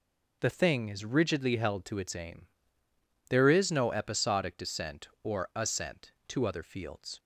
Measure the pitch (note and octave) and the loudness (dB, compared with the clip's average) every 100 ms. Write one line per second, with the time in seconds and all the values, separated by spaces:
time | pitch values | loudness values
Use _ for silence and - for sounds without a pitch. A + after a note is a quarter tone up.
0 | _ _ _ _ B2+ - F#3 C3+ A2 G2+ | _ _ _ _ -2 4 2 4 -2 -6
1 | G#2+ C3+ E3 D#3 C3 A2+ A2+ G2+ - G2+ | 0 4 4 2 2 2 0 -2 -4 -6
2 | F#2 F2+ E2+ E2+ F#2 _ _ _ _ _ | -4 -8 -10 -14 -20 _ _ _ _ _
3 | _ _ _ B2+ C3+ F3 G3 D3+ A#2 G#2 | _ _ _ 4 6 6 2 0 0 -2
4 | - G#2+ - G2+ F#2 - F2+ - D#2+ D2 | -4 -2 0 0 -2 -8 -10 -8 -8 -10
5 | - _ A2 G2+ - A2 A2 - D#2 - | -20 _ -6 -4 -4 -4 -4 -4 -6 -10
6 | - _ - C#3 A2 E2+ - G2 D#2 - | -20 _ -8 -2 -2 -2 -10 -10 -10 -12
7 | - - | -14 -14